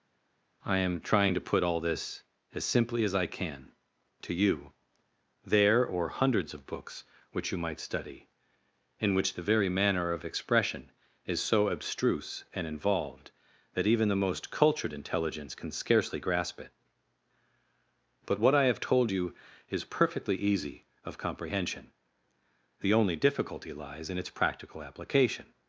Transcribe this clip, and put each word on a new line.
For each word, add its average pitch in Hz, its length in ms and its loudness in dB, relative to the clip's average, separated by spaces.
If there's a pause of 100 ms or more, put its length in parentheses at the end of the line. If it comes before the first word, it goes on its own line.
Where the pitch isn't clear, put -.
(640)
I 95 140 0
am 90 220 0
trying 98 340 4
to 87 80 0
put 92 220 0
all 85 160 0
this 82 420 -4 (320)
as 82 100 -4
simply 120 400 0
as 95 120 0
I 92 100 2
can 73 460 -10 (500)
to - 120 -6
you, 85 400 0 (680)
there 104 400 4
or 87 260 0
hundreds 113 440 2
of 73 140 -12
books - 360 -10 (280)
which - 200 -4
you 98 60 -2
might 82 220 -4
study, 73 480 -8 (720)
in 104 160 2
which 95 180 0
the - 80 -8
very 101 280 2
manner 92 420 0
of 85 120 -4
expression 82 680 -2 (340)
is 87 160 -2
so 104 280 4
abstruse - 760 -2 (100)
and 85 140 -4
involved 78 640 -2 (420)
that 92 140 2
even 110 200 4
the 101 80 2
most 95 360 0
cultured 151 420 4
intelligence 76 640 -4
can 82 160 -8
scarcely - 480 2
grasp 87 400 -2
it, - 100 -14 (1600)
but 101 120 0
what 120 140 6
I 139 120 4
have 127 140 2
told 127 320 2
you 90 220 0 (380)
is 92 160 -4
perfectly - 500 0
easy 95 480 -2 (220)
of 90 100 -10
comprehension, 85 760 -4 (920)
the 98 100 2
only 104 240 2
difficulty 85 560 -2
lies 73 380 -10
in 92 80 -4
its 90 100 -6
practical - 540 -4
application. 95 720 -2 (140)